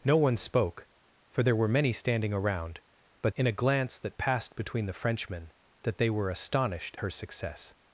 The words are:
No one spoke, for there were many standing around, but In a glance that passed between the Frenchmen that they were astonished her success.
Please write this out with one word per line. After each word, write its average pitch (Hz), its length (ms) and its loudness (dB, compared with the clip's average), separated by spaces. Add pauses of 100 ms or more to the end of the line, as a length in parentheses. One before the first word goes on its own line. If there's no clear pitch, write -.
No 143 140 4
one 135 200 4
spoke, - 500 0 (420)
for - 140 0
there 120 120 6
were 110 120 4
many 127 240 2
standing 110 420 0
around, 95 460 -2 (420)
but 110 140 0
In 127 120 2
a 113 60 2
glance 131 460 0
that - 180 -8
passed - 380 -2
between 110 320 -4
the 92 60 -4
Frenchmen 95 580 -4 (320)
that - 160 -4
they 117 100 4
were 104 220 0
astonished 101 680 -2
her 98 120 -4
success. - 640 -8 (200)